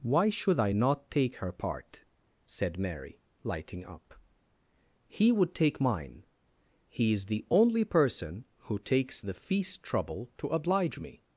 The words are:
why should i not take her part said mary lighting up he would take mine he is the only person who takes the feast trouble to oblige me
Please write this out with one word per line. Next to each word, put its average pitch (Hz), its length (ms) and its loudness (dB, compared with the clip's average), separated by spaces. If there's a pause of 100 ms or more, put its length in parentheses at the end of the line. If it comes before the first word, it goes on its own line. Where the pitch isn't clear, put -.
why 147 280 2
should 185 300 0
i 101 140 2
not 123 380 0
take 131 260 2
her 90 160 -6
part - 520 -8 (420)
said 87 320 -2
mary 82 420 -6 (240)
lighting 87 400 -6
up - 300 -16 (920)
he 226 260 4
would 202 220 2
take 156 260 0
mine 82 440 -2 (640)
he 110 240 2
is 101 140 0
the 107 240 -4
only 226 340 4
person 120 640 0 (180)
who 104 140 -4
takes 131 420 0
the 98 140 -6
feast - 480 -4
trouble 90 560 -4
to - 100 -6
oblige 175 500 0
me 127 260 -12 (140)